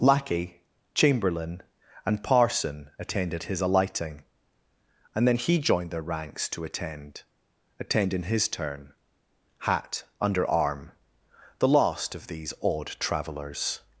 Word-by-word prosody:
Lackey, 90 -11 +3 0.3
chamberlain 95 - +3 0.5
and 105 0 +1
parson 115 - +3
attended 85 -3 -3
his 95 -2 -3
alighting, 90 -5 +1 0.9
and 115 +4 +3
then 125 - +6
he 165 +8 +3
joined 90 - +2
their 85 -1 -3
ranks 80 -2 -4
to - - -5
attend 75 -2 -7 0.6
attend 100 -3 +1
in 90 -2 -1
his 110 +4 +2
turn 70 -3 -6 0.7
hat - - -1 0.2
under 100 -3 +2
arm 70 -4 0 0.7
the - - +5
last - - +3
of - - -11
these 80 -1 -6
odd 75 -1 -1
travellers. 70 -2 -2
85 Hz, 120 wpm, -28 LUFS, 75-105 Hz, 0.9 s, then